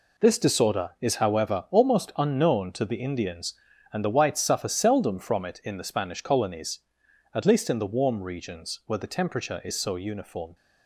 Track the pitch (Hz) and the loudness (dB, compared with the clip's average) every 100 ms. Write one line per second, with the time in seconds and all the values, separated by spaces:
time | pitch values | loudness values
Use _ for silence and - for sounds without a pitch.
0 | _ _ 226 220 147 - 110 98 87 _ | _ _ 4 6 2 4 2 2 -4 _
1 | 120 - 107 107 107 95 - 190 262 214 | -4 2 2 2 2 -2 2 4 4 2
2 | - - 147 135 165 117 92 - 104 117 | 0 -4 -2 2 2 2 -2 -6 -6 -4
3 | 131 135 95 87 - - _ _ _ 107 | -4 -2 -4 -4 -12 -12 _ _ _ -4
4 | 104 123 151 - - 131 110 - 220 277 | 0 2 2 0 0 0 0 2 4 4
5 | 139 92 - 107 90 - 113 95 - 113 | 2 -4 -2 -2 -2 -10 -10 -8 -6 -6
6 | 95 87 - 135 101 82 76 - _ _ | -6 -8 0 2 2 -4 -10 -10 _ _
7 | _ _ _ 113 175 226 - 120 101 117 | _ _ _ 0 4 4 2 -2 0 0
8 | 135 110 92 87 - 82 82 - - 107 | 0 0 -6 -8 -10 -12 -12 -12 -6 -6
9 | - - 180 127 - 87 90 - - 90 | -4 -4 -2 -4 -6 -8 -6 -6 -4 -4
10 | 101 104 - - 82 85 _ _ | -6 -8 -10 -12 -12 -16 _ _